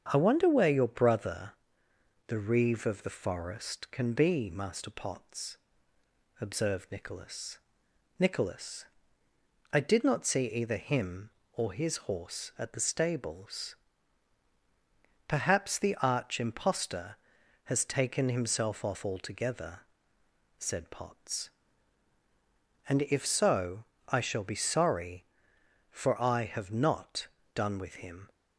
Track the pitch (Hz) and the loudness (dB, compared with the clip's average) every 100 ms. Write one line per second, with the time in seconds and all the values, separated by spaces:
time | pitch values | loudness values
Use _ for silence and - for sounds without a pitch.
0 | - 143 180 311 359 285 170 139 120 - | 2 4 6 6 6 6 6 6 2 6
1 | 120 113 95 85 95 _ _ _ _ _ | 6 6 0 -8 -12 _ _ _ _ _
2 | _ _ - 113 101 120 120 110 117 98 | _ _ -6 -4 2 4 4 2 -2 -2
3 | - - 107 90 87 107 - - - - | -8 -6 -4 -4 -6 -8 -10 -10 -10 -4
4 | 120 117 165 170 104 87 98 - - - | -2 2 2 2 -2 -6 -6 -8 -12 -8
5 | 101 90 _ - - - _ _ _ _ | -8 -8 _ -14 -14 -14 _ _ _ _
6 | _ _ _ _ 104 - 107 95 - 98 | _ _ _ _ -8 -2 0 0 -6 -12
7 | - 92 - - - - _ _ _ _ | -10 -12 -12 -12 -12 -14 _ _ _ _
8 | _ _ 185 - 98 - - - - _ | _ _ 0 2 -2 -4 -14 -14 -18 _
9 | _ _ _ _ _ _ _ 147 - 226 | _ _ _ _ _ _ _ 0 4 4
10 | 277 226 - 135 123 117 117 104 - 139 | 6 2 0 0 0 -2 0 -2 2 0
11 | 92 92 104 _ _ - 113 92 160 - | 0 -6 -14 _ _ -4 -4 -2 -4 -4
12 | - 92 87 - - - 113 - - - | -4 -4 -4 -10 -12 -8 -8 -4 -4 0
13 | 165 156 82 87 104 - - - _ _ | 0 0 -6 -10 -12 -12 -12 -14 _ _
14 | _ _ _ _ _ _ _ _ _ _ | _ _ _ _ _ _ _ _ _ _
15 | _ _ - 147 147 202 - - 202 - | _ _ -2 0 4 2 2 0 0 2
16 | 131 123 - - 117 - 196 - - 90 | 2 2 -2 -4 -4 0 0 0 -4 -6
17 | 87 - _ _ _ _ - 131 - 139 | -10 -16 _ _ _ _ -4 -2 0 0
18 | 127 - 131 123 113 - 110 101 107 95 | 0 2 0 0 0 0 -2 -2 -4 -4
19 | 101 92 - 101 120 120 82 87 _ _ | -4 -6 -8 -4 -4 -4 -10 -14 _ _
20 | _ _ _ _ _ _ - 87 78 - | _ _ _ _ _ _ -6 -6 -8 -14
21 | 85 - - - - _ _ _ _ _ | -14 -16 -8 -8 -8 _ _ _ _ _
22 | _ _ _ _ _ _ _ _ - 139 | _ _ _ _ _ _ _ _ 0 2
23 | 139 139 - - 208 113 90 95 - _ | 4 0 2 4 4 4 0 -6 -14 _
24 | - 131 - 113 98 107 - 160 170 95 | -2 0 0 -4 -4 -4 0 4 4 2
25 | 87 90 _ _ _ _ _ _ _ - | -4 -12 _ _ _ _ _ _ _ -2
26 | 135 117 123 120 107 - 95 110 151 117 | 0 2 2 2 -2 -6 -4 0 2 0
27 | - - - _ _ - 104 98 90 - | -6 -10 -10 _ _ -2 -2 -2 -8 -12
28 | 90 87 104 _ _ | -14 -16 -20 _ _